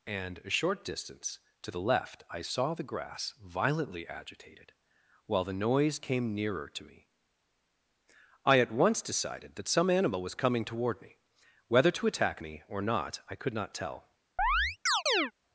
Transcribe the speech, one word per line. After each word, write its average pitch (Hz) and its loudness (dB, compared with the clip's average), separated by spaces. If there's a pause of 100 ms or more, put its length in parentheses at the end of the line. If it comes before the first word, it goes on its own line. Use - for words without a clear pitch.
and, 92 -6
a 98 -14
short 190 -2
distance - -10 (220)
to - -8
the 90 -6
left - 0
I 87 -8
saw 135 -2
the 165 -6
grass 82 -6 (100)
violently 95 -2
agitated, - -14 (520)
while 98 2
the 95 -4
noise 135 2
came 123 -2
nearer 104 -2
to - -12
me. 71 -20 (1400)
I 135 8
at 117 4
once 165 4
decided - -6
that - -8
some 175 4
animal 175 2
was 90 -8
coming 123 2
toward 117 -2
me, - -20 (500)
whether 135 8
to - -2
attack 101 0
me 78 -8
or 101 -4
not, 98 0
I 98 -6
could 117 -4
not 107 -6
tell. 67 -8 (1500)